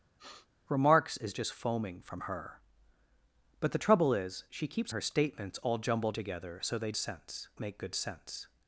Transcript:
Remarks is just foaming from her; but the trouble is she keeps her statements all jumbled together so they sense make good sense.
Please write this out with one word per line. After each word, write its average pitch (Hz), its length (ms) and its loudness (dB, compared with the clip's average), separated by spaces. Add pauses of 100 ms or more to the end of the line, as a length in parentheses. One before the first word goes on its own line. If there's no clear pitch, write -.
(680)
Remarks 147 500 6
is 104 160 -4
just - 180 -4
foaming 110 480 -2
from 90 220 -8
her; - 400 -6 (960)
but 151 120 2
the 147 60 0
trouble 170 360 6
is 92 360 -2
she - 180 -4
keeps - 260 -4
her 110 120 -2
statements 127 580 -2
all 117 180 0
jumbled 110 400 0
together 92 480 -6
so - 160 -2
they 110 180 -2
sense - 640 -8
make 104 180 -6
good 92 180 -6
sense. - 540 -8 (180)